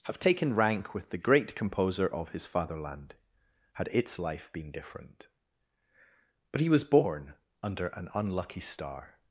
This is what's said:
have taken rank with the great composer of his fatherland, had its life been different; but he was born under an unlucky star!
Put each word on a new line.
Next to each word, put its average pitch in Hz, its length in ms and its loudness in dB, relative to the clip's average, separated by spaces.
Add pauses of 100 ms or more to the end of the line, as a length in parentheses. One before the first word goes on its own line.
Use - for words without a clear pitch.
have - 160 -6
taken 170 360 4
rank 107 380 2
with 95 160 -6
the - 80 -6
great 120 380 4
composer 95 520 0
of 82 240 -4
his - 140 -4
fatherland, 76 680 -6 (580)
had - 180 -4
its 120 260 2
life 80 340 -6
been 78 200 -10
different; - 560 -14 (1200)
but 139 100 -2
he 165 80 2
was 156 140 6
born 78 500 4 (300)
under 92 240 -2
an 90 260 -8
unlucky 92 460 -4
star! 69 560 -6 (160)